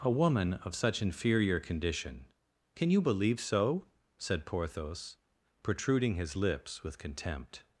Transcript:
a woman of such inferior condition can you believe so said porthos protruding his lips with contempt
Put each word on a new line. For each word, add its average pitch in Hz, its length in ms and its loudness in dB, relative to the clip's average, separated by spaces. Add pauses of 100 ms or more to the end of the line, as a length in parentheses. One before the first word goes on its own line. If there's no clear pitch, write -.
a 135 60 4
woman 120 440 4 (120)
of 90 80 -4
such 113 300 0
inferior 101 560 2
condition 78 640 -4 (500)
can 170 140 0
you 196 120 6
believe 117 380 2
so 117 460 0 (320)
said 87 300 -4
porthos 82 720 -6 (440)
protruding 120 540 0
his 85 200 -4
lips 95 460 -2
with - 160 -10
contempt - 640 -8 (180)